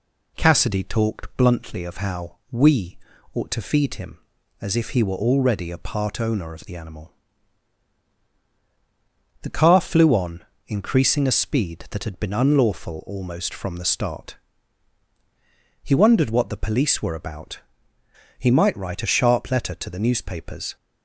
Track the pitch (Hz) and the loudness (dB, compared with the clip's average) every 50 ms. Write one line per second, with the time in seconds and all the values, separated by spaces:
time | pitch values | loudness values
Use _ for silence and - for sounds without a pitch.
0 | _ _ _ _ _ _ _ - - - 147 - - 117 98 98 92 - - 110 | _ _ _ _ _ _ _ 2 4 4 4 4 2 0 0 -2 -2 0 2 2
1 | 107 107 - - - - - - 127 123 123 117 - - - 101 87 87 85 - | 2 2 0 -4 -10 -10 0 4 4 4 4 2 -2 -8 -8 -6 -6 -6 -6 -4
2 | 101 98 92 90 87 82 - _ _ _ 120 113 135 156 151 113 92 85 - - | -4 -4 -4 -4 -8 -10 -12 _ _ _ 0 4 6 6 6 4 -2 -6 -10 -16
3 | - - - _ _ - - 120 - - - - - - - 147 147 135 - - | -20 -20 -20 _ _ -8 -6 -6 -6 -4 -6 -8 -4 0 0 0 0 0 -4 -8
4 | 90 82 80 _ _ _ _ _ _ _ _ _ - 98 95 120 110 - - 123 | -10 -12 -14 _ _ _ _ _ _ _ _ _ -8 -4 -2 -2 -4 0 0 0
5 | 110 95 95 - 107 120 131 139 127 127 107 85 90 85 85 - - - - 107 | 0 0 0 -2 0 2 2 2 2 2 0 0 -4 -8 -8 -8 -8 -6 -4 -2
6 | 104 104 - - 117 113 113 101 85 80 80 80 - - 87 85 82 80 80 78 | -2 -2 -2 -4 -2 -2 -2 -2 -4 -6 -10 -12 -12 -12 -12 -10 -10 -12 -12 -14
7 | 78 - _ _ _ _ _ _ _ _ _ _ _ _ _ _ _ _ _ _ | -16 -18 _ _ _ _ _ _ _ _ _ _ _ _ _ _ _ _ _ _
8 | _ _ _ _ _ _ _ _ _ _ _ _ _ _ _ _ _ _ _ _ | _ _ _ _ _ _ _ _ _ _ _ _ _ _ _ _ _ _ _ _
9 | _ _ _ _ _ _ _ _ - 135 - - 151 165 180 185 - - - 160 | _ _ _ _ _ _ _ _ -8 -6 0 4 6 6 6 6 4 2 4 4
10 | 165 156 123 98 90 85 82 87 - _ _ _ _ _ 107 101 - - - 131 | 6 6 4 2 0 -2 -8 -12 -14 _ _ _ _ _ -6 -6 -4 0 0 2
11 | 135 - - 147 139 135 - - - - - 135 101 82 82 - - - - 104 | 2 2 0 0 0 0 0 -2 -4 -2 -2 -2 -2 -2 -6 -12 -12 -8 -8 -6
12 | - 110 92 - - 90 101 110 131 139 151 143 123 110 95 - - 92 80 80 | -6 -6 -6 -4 -6 -4 0 2 2 4 4 4 4 2 0 -4 -8 -8 -8 -8
13 | - - 101 98 95 87 85 85 - - - - - 98 87 87 87 - - _ | -8 -8 -8 -8 -6 -6 -8 -8 -8 -10 -10 -6 -8 -6 -6 -4 -4 -6 -4 _
14 | 110 87 78 - - - - _ _ _ _ _ _ _ _ _ _ _ _ _ | -4 -6 -6 -8 -12 -18 -20 _ _ _ _ _ _ _ _ _ _ _ _ _
15 | _ _ _ _ _ _ _ _ _ _ _ _ _ _ _ _ - - 139 135 | _ _ _ _ _ _ _ _ _ _ _ _ _ _ _ _ 0 0 4 6
16 | 196 233 240 185 151 110 107 120 - 101 104 - - 110 110 120 151 - - - | 6 6 6 4 4 2 2 0 0 0 -2 -2 0 0 2 0 0 0 -2 -2
17 | - 92 82 78 - 80 76 73 71 - - - _ _ _ _ _ _ _ _ | -2 -4 -4 -4 -8 -10 -10 -10 -12 -14 -16 -18 _ _ _ _ _ _ _ _
18 | _ _ _ _ _ _ _ - - 123 123 147 190 214 - 107 95 90 87 - | _ _ _ _ _ _ _ -2 2 4 4 4 4 2 0 -2 -6 -6 -6 -6
19 | - - - - 131 120 120 117 - - 127 123 - - 85 - - - 87 92 | -4 -2 0 2 4 4 4 2 0 -2 -2 -2 -2 -4 -8 -8 -10 -10 -4 -2
20 | 107 120 123 - - - 95 82 - - - 82 - - - _ _ _ _ _ | 0 0 0 0 -4 -6 -8 -8 -8 -10 -10 -10 -10 -12 -12 _ _ _ _ _